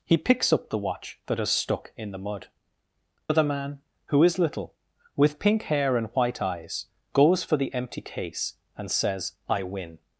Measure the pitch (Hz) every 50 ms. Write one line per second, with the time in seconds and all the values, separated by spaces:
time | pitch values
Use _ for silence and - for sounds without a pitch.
0 | _ - 165 160 - - 254 247 - - 160 - - _ - 107 101 95 90 -
1 | - - - _ _ - 117 - 107 - - - - - 107 - - - _ -
2 | 110 104 95 95 98 101 104 98 - - _ _ _ _ _ _ _ _ _ _
3 | _ _ _ _ _ - 147 160 151 147 143 139 139 143 147 139 _ _ _ _
4 | _ - 151 143 160 175 175 - 175 151 - 107 90 - _ _ _ _ _ _
5 | _ _ _ - 143 151 147 _ - 208 220 214 - - 151 143 139 135 127 117
6 | 113 104 _ 131 123 123 117 - 104 95 90 85 82 - - - - _ _ _
7 | _ _ _ 139 143 160 185 170 - - 156 135 135 - - 127 127 - - -
8 | - - - - 95 85 - - - - - _ _ _ _ - 101 98 - -
9 | - 107 98 95 92 - _ _ _ - 113 101 95 92 98 98 90 82 82 82
10 | _ _ _